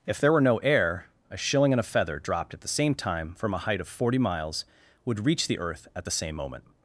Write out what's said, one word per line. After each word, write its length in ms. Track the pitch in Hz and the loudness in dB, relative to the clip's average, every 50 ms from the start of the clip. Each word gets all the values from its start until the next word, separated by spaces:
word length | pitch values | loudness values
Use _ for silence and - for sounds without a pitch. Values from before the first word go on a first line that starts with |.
| _ | _
If 140 | - 175 - | -4 -2 2
there 120 | - 147 | 4 4
were 100 | 160 156 | 6 6
no 160 | 135 127 117 | 6 6 4
air, 480 | 104 - 135 147 123 92 85 87 92 - - _ _ _ _ | 4 2 2 4 4 4 2 0 -4 -8 -16 _ _ _ _
a 80 | 104 | -10
shilling 340 | 95 - - - 139 143 139 | -6 -4 0 4 4 4 4
and 80 | 131 120 | 4 2
a 120 | 107 - | 0 0
feather 260 | - 117 95 82 76 | 0 0 0 0 -2
dropped 380 | 71 - - 92 85 80 - - | -6 -2 -2 -2 -2 -2 -6 -10
at 60 | - | -12
the 60 | - | -8
same 280 | - - - 147 151 135 | -6 -2 0 0 0 0
time 400 | - - 101 85 82 80 78 85 | -2 -2 -2 -2 -2 -4 -8 -8
from 180 | - - 107 92 | -4 -4 -2 -2
a 60 | 87 | -2
height 220 | - 110 104 92 | -2 -2 -2 -2
of 60 | 87 | -4
forty 300 | - - - 127 120 123 | -10 -4 -2 0 0 2
miles, 480 | 131 123 98 87 80 78 80 80 - - _ _ _ _ _ _ _ _ | 2 2 0 0 -2 -4 -4 -6 -8 -10 _ _ _ _ _ _ _ _
would 220 | 127 113 104 104 | -4 -4 0 0
reach 200 | 139 170 160 - | 0 0 0 0
the 120 | - 110 - | -2 -2 -2
earth 280 | 87 85 78 - - - _ | -2 -6 -6 -8 -12 -12 _
at 120 | 90 - | -10 -6
the 60 | 101 | -6
same 260 | - - 90 80 76 | -6 -4 -4 -6 -6
moment. 320 | 76 71 67 64 62 _ _ _ _ | -6 -8 -8 -8 -12 _ _ _ _